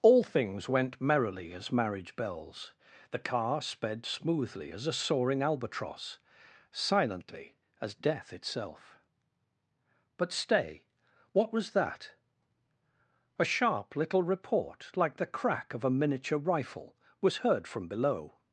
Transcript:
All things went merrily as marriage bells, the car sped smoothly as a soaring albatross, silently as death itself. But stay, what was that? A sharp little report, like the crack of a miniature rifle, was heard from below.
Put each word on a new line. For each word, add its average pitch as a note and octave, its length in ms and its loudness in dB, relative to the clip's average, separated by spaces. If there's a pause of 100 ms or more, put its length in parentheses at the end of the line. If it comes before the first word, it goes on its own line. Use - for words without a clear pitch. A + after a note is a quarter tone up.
All A#3+ 200 10
things G#2 440 0
went C3 320 0
merrily G#2 540 0
as - 180 -8
marriage G#2+ 440 0
bells, E2 560 -8 (400)
the - 80 -4
car B2 420 0
sped A2+ 460 -6
smoothly A2+ 680 -4
as A2 160 -6
a D#3 60 -2
soaring C3+ 480 0
albatross, - 760 -4 (540)
silently G2+ 840 0 (260)
as G#2+ 140 -8
death - 360 -2
itself. - 680 -10 (1160)
But F3 160 0
stay, F2+ 540 0 (480)
what A3 180 4
was A3 200 -2
that? - 420 -2 (1300)
A F3 60 4
sharp E3 500 0
little D#3+ 300 2
report, F3 720 -2
like E3+ 220 2
the - 100 -2
crack - 460 -2
of A#2+ 100 -6
a C3 80 4
miniature C#3+ 480 0
rifle, D#3 560 -4 (240)
was F#3+ 180 2
heard F3 300 2
from F#2+ 180 -8
below. G#2 480 -2 (180)